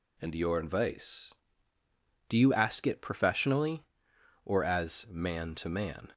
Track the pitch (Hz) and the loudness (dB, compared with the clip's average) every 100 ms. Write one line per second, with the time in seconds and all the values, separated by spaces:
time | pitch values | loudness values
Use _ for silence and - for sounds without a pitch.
0 | _ _ 82 80 85 85 82 92 110 - | _ _ -6 -2 2 0 0 0 0 -2
1 | - - - - _ _ _ _ _ _ | -8 -8 -10 -16 _ _ _ _ _ _
2 | _ _ _ 117 131 110 110 - 131 - | _ _ _ 4 6 6 2 0 -2 -4
3 | - - 95 - 139 135 156 160 _ _ | -8 2 2 2 0 2 0 -4 _ _
4 | _ _ _ _ - 98 90 87 85 - | _ _ _ _ 0 0 2 0 0 -2
5 | - 85 87 82 82 78 85 92 101 - | -4 -4 -2 -2 -6 -6 -4 -2 -4 -6
6 | - | -14